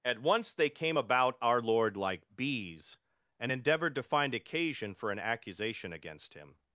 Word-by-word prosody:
At 125 -3 0
once 205 - +2
they 150 - +3
came 160 -1 -1
about 125 -2 +3
our 120 +1 +4
Lord 110 -2 +2
like 95 -4 -3
bees, 110 - -5 0.4
and 120 +3 -3
endeavored 155 +5 +2
to 135 - -2
find 145 +1 +1
occasion 145 -5 -2
for 95 - -5
an 100 +1 -3
accusation 110 -4 -4
against 80 -1 -14
Him. 75 0 -20
115 Hz, 170 wpm, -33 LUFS, 100-140 Hz, 0.4 s, our